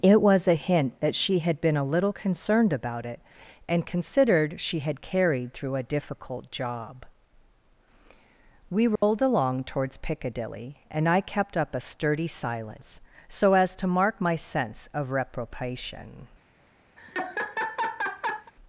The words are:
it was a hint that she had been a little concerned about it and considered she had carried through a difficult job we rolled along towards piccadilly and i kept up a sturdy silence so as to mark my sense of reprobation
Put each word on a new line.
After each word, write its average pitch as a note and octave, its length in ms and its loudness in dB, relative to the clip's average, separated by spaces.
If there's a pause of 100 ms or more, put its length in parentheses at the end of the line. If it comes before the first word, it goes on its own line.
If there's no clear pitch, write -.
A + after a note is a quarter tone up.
it G3+ 160 10
was G3 280 6
a F3 80 6
hint D#3 460 0
that D3+ 120 2
she - 260 0
had D#3+ 220 0
been D#3 160 2
a C#3+ 60 0
little F3 300 0
concerned G#3 600 2
about A#2+ 340 -4
it A#2+ 140 -10 (480)
and E3+ 180 0
considered F3 720 2
she - 200 -4
had C#3 220 -6
carried D3 500 0
through C3+ 240 -6
a C3 80 -2
difficult C3 680 -6
job A#2+ 520 -8 (1700)
we A3 180 2
rolled G#3+ 340 2
along C3 440 2
towards C3+ 320 -4
piccadilly A#2 800 -6 (140)
and D#3+ 200 0
i F#3 120 4
kept - 360 -4
up D3 180 -2
a B2 40 -2
sturdy D#3 480 -2
silence A#2 720 -8 (280)
so G3 260 4
as F#3 220 4
to F#3 120 -2
mark F#3 340 2
my E3+ 140 0
sense B2 580 -4
of C#3 180 -4
reprobation B2+ 1200 -8 (2500)